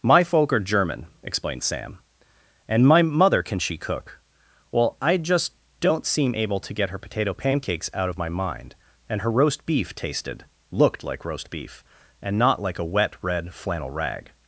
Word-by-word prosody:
"My 175 Hz, -, +8 dB
folk 165 Hz, -4 st, +3 dB
are -, -, +4 dB
German," 100 Hz, -4 st, 0 dB
explained 65 Hz, -, -4 dB
Sam. -, -, -3 dB, 0.7 s
"And 115 Hz, +4 st, +5 dB
my 160 Hz, +4 st, +9 dB
mother 165 Hz, +4 st, +4 dB
can 95 Hz, -, -4 dB
she 85 Hz, -1 st, -2 dB
cook! -, -, -7 dB, 0.5 s
Well, 120 Hz, 0 st, +2 dB
I 170 Hz, +7 st, +4 dB
just 175 Hz, 0 st, +1 dB, 0.3 s
don't 160 Hz, -2 st, +2 dB
seem 135 Hz, -5 st, +2 dB
able 110 Hz, -3 st, -1 dB
to 95 Hz, -, -10 dB
get 100 Hz, -2 st, -1 dB
her 100 Hz, -, -7 dB
potato 105 Hz, 0 st, -3 dB
pancakes 135 Hz, -, -1 dB
out 95 Hz, -1 st, -1 dB
of 90 Hz, -, -5 dB
my 85 Hz, -2 st, -4 dB
mind. 90 Hz, +1 st, -5 dB, 0.3 s
And 105 Hz, -2 st, -2 dB
her 115 Hz, -, +1 dB
roast 140 Hz, +5 st, +2 dB
beef 160 Hz, -3 st, -1 dB
tasted -, -, -6 dB, 0.3 s
looked -, -, +3 dB
like -, -, -7 dB
roast -, -, -7 dB
beef, -, -, -11 dB, 0.4 s
and 100 Hz, +1 st, -3 dB
not 125 Hz, +2 st, +4 dB
like 95 Hz, -3 st, -4 dB
a 85 Hz, -, -2 dB
wet 105 Hz, +6 st, +1 dB
red 90 Hz, -1 st, -3 dB
flannel 75 Hz, -6 st, -6 dB
rag." 80 Hz, +2 st, -5 dB
105 Hz, 180 wpm, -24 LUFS, 90-145 Hz, 0.7 s, my